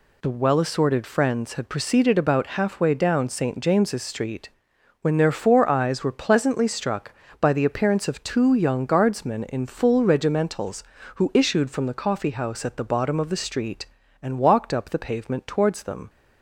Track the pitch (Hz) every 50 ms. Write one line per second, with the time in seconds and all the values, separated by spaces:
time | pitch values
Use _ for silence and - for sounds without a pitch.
0 | _ _ _ _ - 135 123 120 127 135 143 156 165 - - - 156 143 135 123
1 | 113 - - - 143 131 120 120 117 - - - 120 _ - 151 - - - 247
2 | 247 254 220 185 156 139 139 135 - - - - 196 196 - - 175 160 147 131
3 | 180 175 170 147 127 131 - - 135 123 - - - 170 185 202 202 - - 123
4 | - - - - 117 110 110 - - - _ _ _ _ _ _ _ _ _ _
5 | - 156 156 156 156 156 151 - - 220 240 254 - - 120 131 127 127 131 -
6 | - 135 - - - - 214 226 - 269 247 - 233 220 - - - 131 110 101
7 | _ - _ _ - - - _ - 151 143 143 139 139 - - 214 208 202 196
8 | - - 139 - _ - - 240 247 262 262 233 175 139 131 127 131 131 160 170
9 | 208 226 208 - - 131 110 110 113 - 127 131 127 123 - - 247 240 240 254
10 | 247 202 156 139 147 151 151 156 160 160 - - 101 95 92 - - - _ -
11 | - - - - 185 - - 269 269 - - 165 143 131 - 147 135 127 120 -
12 | - 202 202 - - 151 113 120 127 113 113 - - 123 - - 117 - 120 120
13 | 127 135 147 151 156 156 185 - - - - 135 113 113 101 - - - _ _
14 | _ _ _ _ - 131 131 127 131 151 - - - - 139 120 - - - 156
15 | - - 117 113 - - 127 131 _ - - - 202 208 190 - - - 98 -
16 | - 117 _ _ _ _ _ _